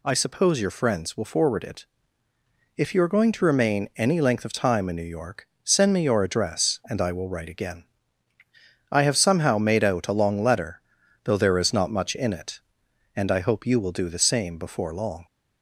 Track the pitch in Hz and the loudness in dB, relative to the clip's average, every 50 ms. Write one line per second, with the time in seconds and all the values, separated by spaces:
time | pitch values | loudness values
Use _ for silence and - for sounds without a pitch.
0 | _ 139 131 - - 139 - - 196 180 165 123 104 90 - - 131 117 104 82 | _ 0 -2 0 -2 -4 0 2 2 2 2 2 -2 -4 -2 0 0 0 0 -2
1 | 80 - - - 110 - - 160 160 143 110 90 - - - - - _ _ _ | -6 -8 -8 -8 -10 -4 0 0 2 2 0 -2 -6 -8 -14 -16 -18 _ _ _
2 | _ _ _ _ _ _ _ _ _ _ _ _ _ _ _ - 147 - - 185 | _ _ _ _ _ _ _ _ _ _ _ _ _ _ _ -4 -4 0 2 2
3 | 175 170 202 208 220 226 208 - 190 170 143 131 117 110 104 101 101 - _ - | 2 2 2 2 4 2 2 2 2 4 4 4 4 2 2 0 -2 -4 _ -2
4 | 110 123 165 170 147 127 120 110 - 113 - - - 127 117 107 95 90 85 82 | 0 0 2 2 2 2 2 0 -4 -8 -6 0 0 2 2 2 0 -2 -4 -6
5 | 82 85 82 80 80 87 98 - - _ _ _ _ - - - 196 202 196 180 | -6 -8 -10 -10 -10 -12 -14 -16 -20 _ _ _ _ 0 2 4 4 4 4 2
6 | 165 143 117 107 98 95 - 117 101 82 80 - - - - - - - 113 98 | 2 2 2 2 2 2 0 -2 -2 -2 -2 -2 -2 -2 -2 -6 -8 -8 -2 -2
7 | 92 90 90 90 92 92 92 85 80 85 85 - 107 90 87 85 - _ _ _ | -2 -2 -2 -4 -6 -6 -6 -8 -8 -12 -8 -8 -8 -8 -8 -12 -18 _ _ _
8 | _ _ _ _ _ _ _ _ _ _ _ - _ - _ _ _ _ 135 143 | _ _ _ _ _ _ _ _ _ _ _ -20 _ -20 _ _ _ _ 0 2
9 | 143 147 143 - - 202 190 175 151 147 110 107 107 107 110 110 107 101 92 85 | 2 2 2 4 4 4 4 4 4 2 2 2 2 2 2 4 4 2 0 0
10 | - - 104 107 104 101 104 101 104 123 120 95 82 80 - - _ _ _ _ | -2 -2 0 2 2 2 2 0 2 2 2 0 -2 -10 -12 -20 _ _ _ _
11 | _ _ _ _ _ - 107 98 104 98 90 90 87 - - 107 92 - 110 95 | _ _ _ _ _ -2 0 2 4 4 4 2 2 2 2 0 0 0 -2 -4
12 | 90 - - - 135 113 101 - - - - - _ _ _ _ _ _ _ _ | -4 -4 -4 -4 -2 -2 -4 -4 -10 -14 -16 -16 _ _ _ _ _ _ _ _
13 | _ _ _ 104 101 95 95 95 92 131 113 - - 120 123 120 98 90 90 - | _ _ _ -4 -2 0 0 0 2 0 -2 -2 0 0 0 0 0 -2 -4 -4
14 | 92 85 80 87 - - 139 120 101 87 85 80 87 - - - 95 80 80 92 | -6 -6 -2 0 0 0 2 0 -4 -4 -8 -10 -12 -10 -6 -6 -6 -6 -6 -6
15 | 110 107 80 85 85 _ _ _ _ _ _ _ | -6 -6 -8 -10 -14 _ _ _ _ _ _ _